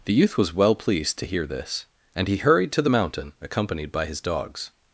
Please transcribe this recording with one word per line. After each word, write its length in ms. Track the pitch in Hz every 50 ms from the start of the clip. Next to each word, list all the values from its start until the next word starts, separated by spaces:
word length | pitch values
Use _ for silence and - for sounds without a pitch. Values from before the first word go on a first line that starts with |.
| _
The 80 | - -
youth 240 | 131 196 208 -
was 160 | - 101 80 82
well 220 | 92 98 107 110
pleased 440 | - - - 104 80 76 - - -
to 60 | -
hear 200 | - 92 87 78
this, 400 | 69 67 65 - - - - - _ _ _ _ _ _
and 120 | 90 98
he 100 | 95 98
hurried 340 | 95 - 147 160 175 185 151 -
to 80 | -
the 80 | 147
mountain 460 | 143 127 117 98 78 - - 71 71 - _
accompanied 500 | - - - - 104 101 95 78 78 76
by 140 | - 80 80
his 160 | 76 78 -
dogs. 500 | - 90 82 80 - - - - - - _ _ _ _